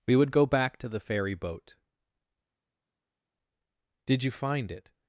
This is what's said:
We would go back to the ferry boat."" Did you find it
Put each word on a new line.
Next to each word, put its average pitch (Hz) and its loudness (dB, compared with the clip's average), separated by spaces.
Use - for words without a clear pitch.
We 123 6
would 139 4
go 147 4
back 131 -2
to 127 -10
the 107 -6
ferry 98 -4
boat."" 82 -10
Did 131 0
you 131 -2
find 139 -6
it - -16